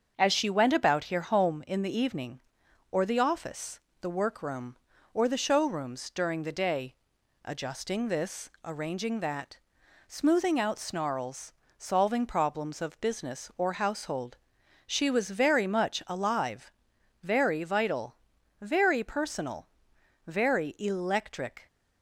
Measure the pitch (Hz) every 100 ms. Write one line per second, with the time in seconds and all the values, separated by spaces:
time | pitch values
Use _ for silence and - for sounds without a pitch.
0 | _ - 196 - 214 196 240 320 156 147
1 | - 180 170 214 180 151 - 190 196 202
2 | 262 147 123 127 _ _ _ _ _ 190
3 | 190 240 262 339 - - - - _ _
4 | 180 175 214 - 147 131 123 127 _ _
5 | _ 214 240 254 - 277 311 165 131 123
6 | - - 175 165 156 151 185 147 127 _
7 | _ _ _ _ - 147 131 135 - 196
8 | 240 165 180 - - _ 165 151 156 180
9 | 226 226 160 143 135 - _ _ _ -
10 | _ - 285 349 370 294 214 - - 175
11 | 151 131 127 135 - _ _ _ - 185
12 | 202 240 240 180 151 156 151 151 160 -
13 | 226 226 139 127 - - 180 180 202 208
14 | - 139 123 - _ _ _ _ - -
15 | 285 247 196 196 277 285 190 214 202 -
16 | - 180 202 233 127 110 - _ _ _
17 | _ _ 175 233 254 156 165 202 220 135
18 | 117 _ _ _ _ _ 208 359 392 262
19 | 214 285 302 - 147 90 - _ _ _
20 | _ _ - 170 254 233 151 - 202 190
21 | 180 202 - - 123 - - _ _ _